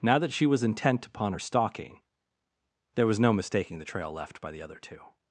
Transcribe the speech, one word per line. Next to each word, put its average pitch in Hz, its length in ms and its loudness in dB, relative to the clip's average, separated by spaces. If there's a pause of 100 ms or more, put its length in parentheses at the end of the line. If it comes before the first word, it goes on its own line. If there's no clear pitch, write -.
Now 120 140 6
that 156 160 -2
she 151 140 2
was 135 160 4
intent 120 420 2
upon 101 280 -4
her 92 100 -6
stalking, 95 640 -4 (920)
there 117 140 2
was 107 120 2
no 117 140 6
mistaking 92 460 -2
the 78 60 -12
trail 80 280 -8
left 78 280 -12
by 78 100 -10
the 78 100 -14
other 78 160 -14
two. - 240 -20 (300)